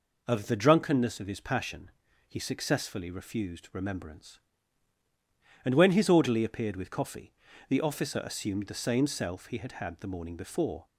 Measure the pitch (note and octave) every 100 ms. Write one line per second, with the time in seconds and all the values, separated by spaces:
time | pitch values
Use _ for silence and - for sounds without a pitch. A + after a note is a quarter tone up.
0 | _ _ - A#2 G2+ A2 B2+ D#3+ D#3+ C#3
1 | A#2+ - G2 G2 - B2 - D#2 - _
2 | _ _ _ - - C3+ - C#3+ - A2
3 | F2 F2+ - A#2 F#2+ E2+ - F#2+ G2 F#2
4 | E2 D2+ - - _ _ _ _ _ _
5 | _ _ _ _ _ - C3 C3 F#3+ F3+
6 | G3+ E3+ C3 A2+ A2 - A2 F#2+ F#2 -
7 | - - - _ - - - C3+ D#3 -
8 | C#3+ A2 - - G#2+ G2 G2+ - B2 A#2+
9 | C#3+ - F#2+ F2+ - - B2 - F2+ E2+
10 | G2+ F2+ E2 E2+ F#2 - C#3+ D2+ -